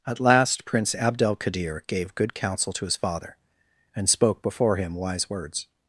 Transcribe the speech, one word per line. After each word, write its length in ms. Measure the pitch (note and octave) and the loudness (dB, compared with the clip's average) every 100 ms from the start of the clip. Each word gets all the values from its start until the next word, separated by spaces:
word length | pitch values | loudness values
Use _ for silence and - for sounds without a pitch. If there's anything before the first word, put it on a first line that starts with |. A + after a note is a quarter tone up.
At 140 | - A#2+ | -8 2
last 460 | B2+ B2+ C3 - | 6 6 6 -2
Prince 300 | - A#2 G#2+ | -2 0 0
Abd 280 | F2+ A2+ A#2 | 0 -2 2
el 140 | A2 G#2 | 0 2
Kadir 480 | G2+ F#2 E2+ D#2 - | -4 -2 -6 -6 -6
gave 280 | G2 F2+ | -4 -4
good 180 | - G#2+ | -2 -4
counsel 400 | - G2+ F#2+ - | -2 -6 -4 -6
to 140 | - F#2 | -6 -6
his 100 | - | -4
father 400 | F#2+ E2+ - - _ _ _ _ _ | -2 -4 -10 -20 _ _ _ _ _
and 140 | - G2 | -4 0
spoke 340 | - A#2 G2 | 4 2 2
before 340 | G#2 - A#2 G2 | -4 0 2 2
him 180 | F2+ | -2
wise 340 | F2 F#2 F#2 - | -4 -6 -6 -6
words. 400 | G2+ D2+ - - _ | -8 -8 -10 -12 _